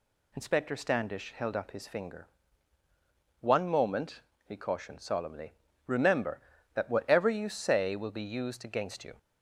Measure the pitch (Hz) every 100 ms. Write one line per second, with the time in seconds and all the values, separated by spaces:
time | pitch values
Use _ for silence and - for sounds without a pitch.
0 | _ _ _ - - 156 143 143 - 123
1 | 107 98 - - 117 104 95 101 - 110
2 | 90 82 - _ _ _ _ _ _ _
3 | _ _ _ _ 117 139 180 160 110 98
4 | 170 - _ _ _ 104 - 90 - 73
5 | - 92 85 76 78 _ _ _ - 123
6 | 165 165 87 - - - _ - 113 117
7 | - 160 208 214 214 - - 110 95 101
8 | 107 104 104 120 123 123 117 110 101 -
9 | - - _ _